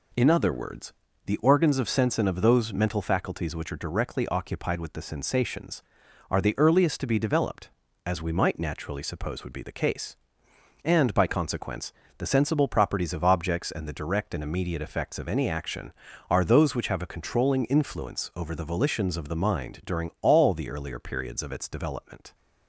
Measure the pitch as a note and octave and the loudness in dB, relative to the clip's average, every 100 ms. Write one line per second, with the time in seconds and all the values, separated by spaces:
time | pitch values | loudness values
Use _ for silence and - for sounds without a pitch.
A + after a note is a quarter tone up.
0 | _ - B2+ E3 G2+ B1 G1+ - - _ | _ 4 6 6 2 0 -6 -10 -14 _
1 | _ _ - G2 B2 C#3+ D#3 C3+ A#2 - | _ _ -4 2 6 6 6 2 0 2
2 | B2+ A#2 G2 F2 G#2+ B2 A2 F#2+ G#2+ G#2 | 2 2 0 4 6 6 2 0 0 0
3 | - F#2 - E2+ E2+ E2 E2 D2+ D#2+ F2+ | 0 -2 -2 -4 -4 -4 -6 -6 -4 -2
4 | B2 - A#2+ - - F2+ - F2 E2 - | -2 -4 -2 -4 -4 -6 -4 -4 -4 -8
5 | - - - B2+ B2+ - - - _ _ | -8 -8 -2 -2 -2 -6 -12 -16 _ _
6 | _ - _ G2 F#2+ - D#3 F3 E3+ - | _ -20 _ 2 2 4 4 6 2 0
7 | A#2+ A2 G2+ D3+ B2 - - _ _ _ | -2 0 2 0 0 -6 -18 _ _ _
8 | - E2 E2 E2 A2 - D#2 D2 - C#2+ | -6 -4 -2 2 0 0 -6 -6 -8 -8
9 | - - D2+ B1+ - C2 - - D3 - | -8 -6 -6 -6 -10 -10 -12 -2 -2 -2
10 | - - _ _ _ _ _ _ D3+ E3+ | -10 -16 _ _ _ _ _ _ 2 4
11 | B2+ G2+ F#2 F#2+ D#2+ D#2+ - A1+ - _ | 4 2 2 0 -4 -6 -6 -10 -10 _
12 | _ _ F#2 C3 C#3+ D3+ C#3+ - G2+ G2 | _ _ 0 2 2 2 2 2 2 2
13 | E2+ E2 F2 F2+ E2+ E2+ - E2 D2+ C#2+ | -2 2 4 4 2 -2 -4 -8 -8 -6
14 | D#2 G2+ - D#2 D2 F2+ F2 D#2+ D2+ - | -2 -2 -2 -6 -4 -2 -2 -4 -4 -4
15 | C#3+ - C#2 A2+ A#2+ D#2+ - - G1+ _ | -6 -6 -4 -2 -2 -2 -6 -10 -12 _
16 | - - _ F#2 E2+ B2 D#3 B2 - F2+ | -20 -20 _ 2 6 6 6 2 -2 -4
17 | E2+ F2 - A#2+ C3+ C3 - C#3+ D3 D#2+ | -4 -8 -4 0 2 0 2 2 2 -6
18 | C2+ - - E2+ E2 D#2 D2+ E2+ C#3+ - | -8 -8 -8 -8 -6 -4 -2 0 0 0
19 | F#2+ E2 D2 E2 G2+ E2 A#1+ - - E2+ | -2 -2 -4 -2 0 0 -4 -12 -6 -4
20 | E2 _ A#2+ D#3 C3+ D#2+ C2 D2 C#2+ A#1+ | -4 _ 4 4 4 2 -4 -6 -8 -8
21 | - C2 B1+ A#1+ D2 C2 - D2+ D#2+ C#2 | -8 -6 -6 -8 -8 -8 -8 -6 -6 -6
22 | _ - - _ _ _ | _ -20 -20 _ _ _